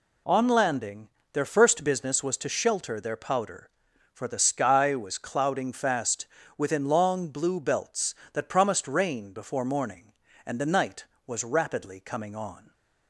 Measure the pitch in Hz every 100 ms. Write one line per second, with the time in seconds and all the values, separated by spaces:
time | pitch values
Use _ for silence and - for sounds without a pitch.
0 | _ _ - 190 247 233 190 139 104 104
1 | 110 _ _ 143 135 202 226 - 147 131
2 | 131 131 135 - 139 - 233 208 - 107
3 | 110 110 - 131 98 85 - _ _ _
4 | _ - 127 110 - - 127 135 143 135
5 | 98 - - 143 139 135 131 - 139 123
6 | 107 - - - - - 147 151 139 156
7 | 185 185 170 139 175 185 143 120 - -
8 | - - - 147 - 185 202 180 - 143
9 | 190 123 101 95 101 139 123 143 120 90
10 | 90 _ _ - - 120 143 185 117 -
11 | - _ - 113 117 151 151 123 98 95
12 | - 117 107 107 107 - - _ _ _